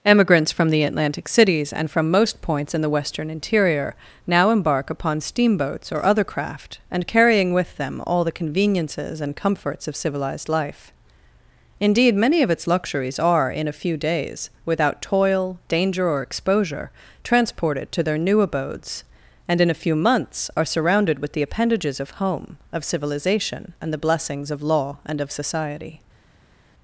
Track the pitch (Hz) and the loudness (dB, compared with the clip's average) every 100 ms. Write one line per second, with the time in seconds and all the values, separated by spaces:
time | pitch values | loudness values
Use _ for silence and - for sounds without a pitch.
0 | 208 208 185 170 156 - 165 156 151 - | 6 6 8 4 4 2 2 4 2 0
1 | 151 147 - - 208 160 147 - 156 170 | -2 -2 0 4 4 4 -2 -4 -2 0
2 | 160 185 220 - - 147 147 160 156 147 | 2 2 2 -2 -4 -4 -2 -2 0 -2
3 | 143 - 156 160 - 220 190 147 135 - | -2 -8 -8 -8 -2 2 4 2 -2 -8
4 | - - - 175 196 226 156 135 143 160 | -20 -14 0 4 4 4 2 0 -2 -4
5 | 165 151 - - 240 190 139 160 - 156 | -2 -2 -4 0 2 2 -2 -6 -6 0
6 | 190 208 196 - 151 143 - - - 175 | 2 2 0 -4 -8 -10 -16 -20 -6 -6
7 | 175 226 233 214 180 180 175 - 139 135 | 0 4 4 4 2 0 -2 -6 -6 -6
8 | - 175 165 - 160 160 208 190 156 - | -2 0 0 -2 -2 0 2 2 -2 -6
9 | 147 156 147 143 202 202 147 151 - 143 | -8 -6 -6 -2 -2 -2 -4 -6 -8 -4
10 | 160 143 139 147 - 160 147 - - _ | -4 -4 -6 -6 -4 -2 -4 -10 -20 _
11 | _ _ _ _ _ _ _ _ 208 208 | _ _ _ _ _ _ _ _ 2 6
12 | 254 202 233 339 220 170 - 180 - 147 | 6 4 2 2 2 0 0 0 0 -4
13 | 127 - 165 170 131 101 156 - 175 156 | -4 0 2 2 0 -2 -4 -4 -4 -2
14 | 156 165 - - - - - 160 151 - | -2 -2 -4 -10 -14 -10 -4 0 0 -2
15 | - 196 196 190 185 180 _ 170 190 180 | -2 2 2 2 -2 -8 _ 0 0 0
16 | 180 143 - - - 208 180 120 - - | 0 -2 -4 -4 0 2 0 -6 -10 -14
17 | - - - 240 240 - 160 135 131 - | -20 -18 2 2 2 -2 -2 -2 -4 -2
18 | 156 151 175 208 202 139 139 - - - | 0 0 2 2 2 -2 -4 -8 -12 -14
19 | - - - _ - 175 170 160 170 156 | -16 -20 -20 _ -2 2 2 2 -2 2
20 | 196 247 127 - - - 160 170 160 208 | 2 2 -2 -8 -6 -4 -2 0 2 2
21 | 196 143 151 160 143 - 233 226 156 131 | 2 -2 -4 -4 -4 0 0 0 -2 -6
22 | 139 - 196 165 - - - 165 - 165 | -10 -4 -4 -4 -8 -18 -8 -8 -4 -4
23 | 147 143 180 208 - - - - 165 151 | -4 -2 0 0 -2 -8 -12 -10 -6 -2
24 | 160 160 - 143 143 147 151 156 139 139 | 0 0 -2 -8 -6 -6 0 0 0 -8
25 | - 151 139 - 147 160 151 151 160 - | -8 -6 -4 -6 -6 -4 -6 -8 -12 -16
26 | _ _ _ _ _ _ _ _ | _ _ _ _ _ _ _ _